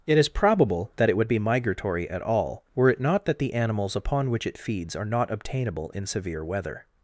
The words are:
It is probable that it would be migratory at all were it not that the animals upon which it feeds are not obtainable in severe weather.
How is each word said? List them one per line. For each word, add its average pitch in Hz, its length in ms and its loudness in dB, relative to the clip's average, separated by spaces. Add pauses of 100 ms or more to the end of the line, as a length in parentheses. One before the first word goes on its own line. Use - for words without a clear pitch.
It 151 100 6
is 147 120 6
probable 117 640 2
that 113 140 4
it 92 80 4
would 113 140 2
be 117 100 2
migratory 104 720 -2
at 87 140 -6
all 101 400 -2 (140)
were 127 120 6
it 127 120 2
not 160 240 0
that 147 140 -2
the 139 140 -2
animals 110 440 0
upon 135 340 -2
which 113 160 -2
it - 100 -6
feeds 90 380 -6
are 87 100 -4
not 117 260 -2
obtainable 110 600 -6
in 98 160 -8
severe 85 380 -6
weather. 85 400 -6 (180)